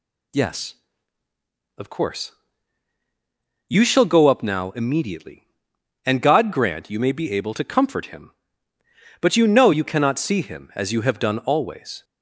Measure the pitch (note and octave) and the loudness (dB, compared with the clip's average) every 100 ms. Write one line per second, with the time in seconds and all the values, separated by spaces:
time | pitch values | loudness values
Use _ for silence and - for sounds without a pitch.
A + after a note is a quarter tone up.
0 | _ _ _ C#3+ G#2 - - _ _ _ | _ _ _ -4 -4 -6 -14 _ _ _
1 | _ _ _ _ _ _ _ - - - | _ _ _ _ _ _ _ -18 -14 -6
2 | B2+ - - _ _ _ _ _ _ _ | -6 -6 -14 _ _ _ _ _ _ _
3 | _ _ _ _ _ _ _ E3 A#3 - | _ _ _ _ _ _ _ 2 4 4
4 | G3 E3+ D3 B2+ G#2+ F#2+ F#2 A#2+ A#2 D3+ | 4 6 6 4 -2 -4 -6 -6 -2 -2
5 | B2 D#2+ - B1+ _ _ _ _ _ _ | -4 -10 -12 -20 _ _ _ _ _ _
6 | - C3 C#3+ F3 A3+ D#3 G#2+ D#2+ - G#2 | -2 2 4 4 2 0 -2 -2 -8 -4
7 | B2+ C#3 D#3+ G2+ G#2 A2 - - C4+ - | -2 -2 -4 -4 -4 -8 -2 0 0 -4
8 | - D#2 C#2+ _ _ _ _ _ _ _ | -8 -18 -20 _ _ _ _ _ _ _
9 | - _ F3 A#3 A3+ G#3+ B3 D3+ D3 D#3 | -20 _ 0 2 4 6 4 2 -2 0
10 | C#3 C3+ - G3+ - D2 C#2 - G2 A2+ | 0 -2 -4 -4 -4 -14 -14 -8 -4 -2
11 | A#2+ G2+ A2 A2 - D3+ G2+ D2+ - - | -2 -2 -2 -2 -2 -4 -4 -12 -16 -18
12 | _ _ | _ _